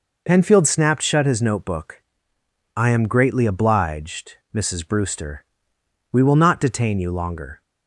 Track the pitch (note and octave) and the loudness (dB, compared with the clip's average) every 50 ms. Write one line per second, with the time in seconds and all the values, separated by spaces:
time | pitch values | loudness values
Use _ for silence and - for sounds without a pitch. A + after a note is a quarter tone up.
0 | _ _ _ _ _ - F3+ F#3 F3+ - G#3+ G3+ D#3 - - - D#3 D3+ D#3 - | _ _ _ _ _ 2 2 2 6 6 4 4 6 2 0 2 0 0 0 -2
1 | - - - D3+ C#3 C#3+ B2+ G#2 A#2+ A2 G#2+ F#2+ - - F2 D#2 - - - _ | -4 -2 0 0 0 0 0 0 0 -2 -2 -2 -4 -6 -8 -8 -8 -12 -20 _
2 | _ _ _ _ _ _ _ _ _ _ _ _ _ _ _ G#2+ A#2 A#2+ A#2+ A#2 | _ _ _ _ _ _ _ _ _ _ _ _ _ _ _ -2 0 0 0 0
3 | A2+ G#2 A#2 B2 C3 C3 - B2+ A#2+ G#2+ F#2 F2+ A2 A2 A2 G2+ F2+ D#2+ D2+ D2+ | 0 0 2 2 2 2 2 0 0 0 0 0 0 2 2 2 0 -2 -4 -8
4 | D2+ D#2 - - - - - _ _ _ - A2 G2 - F#2 E2+ D#2+ _ G#2+ G#2+ | -10 -12 -14 -16 -18 -20 -20 _ _ _ -6 -6 -6 -4 -6 -8 -6 _ -2 -2
5 | G2+ - - - E2 D2 D2 - _ _ _ _ _ _ _ _ _ _ _ _ | -2 -4 -6 -10 -10 -12 -12 -14 _ _ _ _ _ _ _ _ _ _ _ _
6 | _ _ - B2 C3 C#3 C#3+ D3+ E3 F3 D3+ - - C3 - - A#2+ A2 G#2 G2 | _ _ 0 2 4 4 4 4 4 4 2 2 -2 -4 -2 -2 -2 -2 -2 -2
7 | F2+ F2 F2 F2+ F2 F2 E2+ D#2+ C#2+ C2 C#2+ _ _ _ _ _ _ | -4 -4 -4 -4 -6 -6 -8 -10 -12 -16 -16 _ _ _ _ _ _